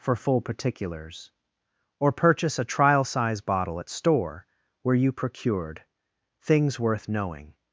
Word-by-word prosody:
for 125 - 0
full 125 +2 0
particulars, 90 - -7 0.7
or 145 0 +4
purchase 165 +1 +3
a 130 - -1
trial 140 +2 +5
size 115 -4 -2
bottle 95 -4 -2
at 85 - -10
store - - 0 0.4
where 125 0 +2
you 130 +2 +3
procured 105 -11 -5 0.6
"Things 150 -4 +2
Worth 110 -2 -2
Knowing." 85 -8 -5
115 Hz, 130 wpm, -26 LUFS, 95-135 Hz, 0.7 s, trial